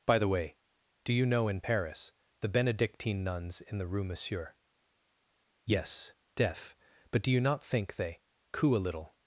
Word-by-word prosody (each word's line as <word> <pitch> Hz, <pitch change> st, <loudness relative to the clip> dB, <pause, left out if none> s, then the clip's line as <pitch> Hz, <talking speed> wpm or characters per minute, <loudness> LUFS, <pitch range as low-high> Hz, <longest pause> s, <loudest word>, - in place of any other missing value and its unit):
By 115 Hz, -1 st, +7 dB
the 105 Hz, -, +3 dB
way, 90 Hz, -5 st, 0 dB, 0.5 s
do 120 Hz, -, +1 dB
you 125 Hz, +2 st, +5 dB
know 120 Hz, -3 st, +4 dB
in 95 Hz, -3 st, -2 dB
Paris, 95 Hz, -7 st, -1 dB, 0.3 s
the 110 Hz, -, -1 dB
Benedictine 110 Hz, -3 st, +1 dB
nuns 90 Hz, -1 st, -3 dB
in 105 Hz, -, -7 dB
the 95 Hz, -, -4 dB
Rue 100 Hz, +2 st, -2 dB
Monsieur?"" 90 Hz, -2 st, -3 dB, 1.1 s
Yes; -, -, +1 dB, 0.2 s
deaf -, -, 0 dB, 0.4 s
but -, -, +2 dB
do 130 Hz, -, +2 dB
you 130 Hz, -, +6 dB
not 140 Hz, +3 st, +2 dB
think 110 Hz, -7 st, -1 dB
they 85 Hz, 0 st, -4 dB, 0.3 s
coo 145 Hz, -5 st, +4 dB
a -, -, +4 dB
little 85 Hz, -4 st, -5 dB
105 Hz, 170 wpm, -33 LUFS, 90-120 Hz, 1.1 s, By